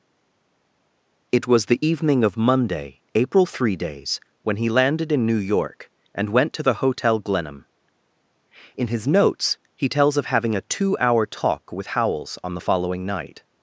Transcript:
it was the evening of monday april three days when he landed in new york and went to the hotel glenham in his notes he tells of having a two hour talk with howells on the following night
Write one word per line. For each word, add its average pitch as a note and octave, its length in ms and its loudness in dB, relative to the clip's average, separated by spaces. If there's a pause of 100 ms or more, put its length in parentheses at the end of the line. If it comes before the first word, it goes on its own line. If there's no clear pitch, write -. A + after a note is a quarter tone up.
(1300)
it B2 160 2
was A#2+ 200 4
the B2 200 0
evening D3+ 400 2
of G#2 140 0
monday A2 640 0 (140)
april F3 320 2
three A2 280 -2
days D2+ 440 -8 (240)
when G#2 140 -2
he A2+ 120 -2
landed D3 420 0
in B2+ 140 2
new A2+ 160 0
york F#2+ 480 -2 (240)
and G#2 160 -4
went B2 240 2
to - 80 -10
the C3+ 240 0
hotel A#2 340 0
glenham D#2+ 460 -4 (1120)
in A#2 120 -2
his A2+ 180 -2
notes E3 500 2 (160)
he C3 160 -2
tells C#3+ 280 2
of C3 100 -2
having A2+ 280 0
a F#2+ 60 -2
two G3 380 -2
hour A#2 260 2
talk - 460 -4
with F#2+ 260 -6
howells E2+ 460 -2
on F2+ 100 -6
the E2+ 120 -8
following F#2 420 -2
night F2 380 -8 (180)